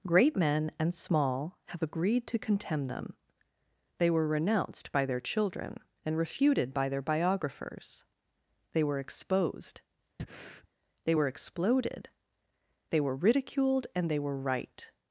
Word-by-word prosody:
Great 185 - +6
men 155 -2 +2
and 165 +3 +1
small 150 -1 0
have 175 -1 -7
agreed 190 +10 +1
to 230 - -1
contemn 175 -11 -1
them; 125 - -7 0.8
they 170 -1 +5
were 160 -2 +3
renounced 160 +6 0
by 140 -1 +2
their 130 -2 -1
children 205 - -2 0.3
and 155 +1 -1
refuted 165 - +2
by 135 0 +1
their 135 0 -3
biographers; 160 0 -2 0.7
they 160 - +2
were 145 -2 0
exposed, 185 +6 -2 1.2
they 165 - +3
were 155 -2 +4
exploded, 185 - -1 0.8
they 160 - +3
were 135 -2 0
ridiculed 265 - +2
and 175 -2 +1
they 150 -1 +1
were 140 -1 -3
right. 130 -1 -4
160 Hz, 130 wpm, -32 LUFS, 145-195 Hz, 1.2 s, Great